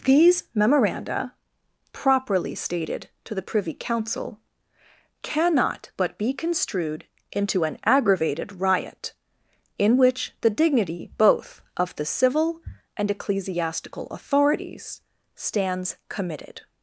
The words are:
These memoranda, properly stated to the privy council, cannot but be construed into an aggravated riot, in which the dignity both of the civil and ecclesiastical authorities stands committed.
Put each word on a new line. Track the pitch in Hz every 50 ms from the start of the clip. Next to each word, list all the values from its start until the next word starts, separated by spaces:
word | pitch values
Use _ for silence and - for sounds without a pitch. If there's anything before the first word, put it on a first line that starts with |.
| -
These | - 269 285 330 349 359 - - _ _
memoranda, | 214 208 226 285 285 233 180 170 165 202 202 - - - 254 _ _ _ _ _ _ _ _ _ _ _ _ -
properly | - - 269 269 262 262 - 202 180 - - -
stated | - - - 175 170 160 - - - 180 _ _ _ _
to | - 208
the | 190
privy | 180 - - 214 180 175 -
council, | _ - - 254 233 220 - - - - - 208 _ _ _ _ _ _ _ _ _ _ _ _ _ _ _ _ _ -
cannot | - - 302 330 349 339 277 180 110 - - - - _
but | - 185 170 -
be | - 208 247
construed | 269 - 320 339 339 - - - - 185 165 156 156 170 - _ _ _ _ _ -
into | 202 202 202 - 185 165
an | 156 - - -
aggravated | - 247 277 233 208 190 - 160 156 143 160 - 196 202 175
riot, | 190 190 190 - - - - _ - - _ _ _ _ _ _ _ _ _ _ _ _ _
in | - 196 214 240
which | 254 262 254 254 - - - _ _
the | - 226
dignity | 214 294 320 330 294 240 196 170 170 180 208 - -
both | - 214 208 170 - - - - - _ _ _
of | - 180 180 -
the | - 151
civil | - - - 262 254 262 311 320 330 330 330 _ - - - _ _ _
and | - 208 196
ecclesiastical | 202 202 - - 196 190 180 202 175 175 165 165 170 - - - - - -
authorities | - - - - - 277 285 285 285 294 - - - - - - - - - _ _ _ _ _ _ _
stands | - - - - 208 190 185 185 185 185 - - _ _
committed. | _ - - 185 175 160 - - - - - - _ _ _